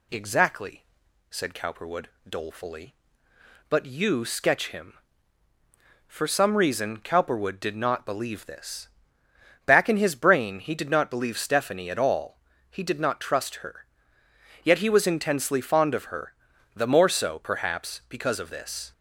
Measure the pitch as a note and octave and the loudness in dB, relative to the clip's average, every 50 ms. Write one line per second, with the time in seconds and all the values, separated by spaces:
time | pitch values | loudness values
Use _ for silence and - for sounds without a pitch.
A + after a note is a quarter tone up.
0 | _ _ A#2+ A2 G#2 G2+ G#2+ D3+ F3+ E3+ - - G#2 F#2+ - - _ _ _ _ | _ _ -10 -8 -8 -2 4 4 4 4 2 -8 -12 -12 -12 -16 _ _ _ _
1 | _ _ _ _ _ _ - - F#2+ F2 - - - E2+ E2 - F2 E2 E2+ F2 | _ _ _ _ _ _ -8 -8 -8 -8 -6 -6 -8 -8 -6 -8 -10 -8 -8 -8
2 | D#2+ - _ _ _ F#2 F#2+ F2 D#2+ D#2+ - - - F2 D#2+ D#2 F2 - _ _ | -10 -12 _ _ _ -8 -8 -6 -6 -8 -10 -12 -12 -12 -10 -12 -14 -18 _ _
3 | _ _ _ _ _ _ _ _ - - - - _ _ D3+ D3+ D3+ C#3 B2+ D3 | _ _ _ _ _ _ _ _ -20 -20 -20 -20 _ _ 0 0 0 -2 -4 -2
4 | G3+ A3 E3 A#2+ A2+ - - - - E3+ C#3+ - - - - E2+ E2 F#2+ - - | 0 2 2 0 0 -4 -6 0 2 2 2 2 -4 -8 -8 -12 -14 -16 -20 -20
5 | _ _ _ _ _ _ _ _ _ _ _ _ _ _ _ _ _ _ _ _ | _ _ _ _ _ _ _ _ _ _ _ _ _ _ _ _ _ _ _ _
6 | _ _ - - D#3 D3+ - - G3 G#3 G#3+ G#3 F#3+ D3+ A#2+ G#2 G#2+ G#2 A2 G#2+ | _ _ -6 -6 -4 -2 2 2 4 4 4 4 2 2 2 -2 -4 -6 -6 -10
7 | _ - E3 F3+ F3 - B2+ A2 G2+ F#2+ F#2+ G2 - A2 G2+ A2 A#2 B2 B2 - | _ 2 2 2 4 4 -2 -2 -2 -4 -4 -2 -6 -4 -4 -2 -2 -2 -2 -2
8 | - - G2+ G2+ A#2 A#2+ G#2+ F#2+ - - D2+ - - - - - - _ _ _ | -4 -8 -6 -6 -6 -8 -8 -10 -12 -14 -16 -14 -12 -12 -12 -12 -14 _ _ _
9 | _ _ _ _ _ _ _ _ - - - _ _ - C3+ E3 F3+ - A3 G3 | _ _ _ _ _ _ _ _ -20 -20 -20 _ _ 8 8 8 8 4 2 4
10 | G#3+ G3 D3 A#2+ - F3 F#3+ D3 A2+ G2+ F#2+ F#2+ - - D#3 D#3 D#3+ C#3 E3 D#3 | 2 0 0 4 6 6 6 6 4 -4 -8 -10 -8 -8 -6 -6 -2 0 2 0
11 | C#3+ - C3 B2 B2+ A#2+ G#2+ - - - C#3+ C#3+ - - G2+ F#2 F2+ F2 F2+ G#2 | 0 0 -2 -4 -4 -4 -4 -6 -2 2 2 0 2 -2 -10 -8 -6 -6 -2 0
12 | C3 C3 G2 D#2 - - _ _ _ _ _ _ _ _ - - F#3 E3+ E3 D3 | 0 2 0 0 -4 -8 _ _ _ _ _ _ _ _ -10 -8 -4 -4 -4 0
13 | D#3 C#3+ - - - - D3 C3+ - - - - - - - - - _ _ _ | 0 -2 -2 -2 -2 0 0 0 0 -4 -12 -12 -14 -14 -16 -16 -20 _ _ _
14 | _ _ _ _ _ _ _ _ _ - - - _ D3+ F3+ E3 G3+ A3 G#3 G#3 | _ _ _ _ _ _ _ _ _ -20 -20 -2 _ 4 4 4 4 4 4 4
15 | G3+ F#3 E3+ D3+ - D#3+ C#3+ C#3 - - C#3+ C3 - - E3 D#3 D#3 D3+ B2+ G#2 | 4 4 0 0 0 -2 -2 0 0 0 -2 -2 0 2 2 4 4 2 0 -4
16 | - - - - - - _ _ _ _ _ _ _ _ _ G#2 A#2 A#2+ C#3 D#3+ | -6 -8 -10 -10 -12 -12 _ _ _ _ _ _ _ _ _ -4 0 4 6 6
17 | F#3 F3 - - - E2+ D#2+ D#2 - - G2+ - - F2+ E2+ E2+ - - - - | 6 6 4 -2 -2 -4 -6 -8 -6 -6 -4 -2 -2 -4 -4 -4 -8 -10 -14 -14
18 | _ _ - A#2 - C3+ A2+ F#2 F2 D#2 D2+ C#2+ - - - - - - _ _ | _ _ -14 -4 -4 -2 -2 -2 -6 -10 -10 -12 -10 -10 -10 -10 -10 -12 _ _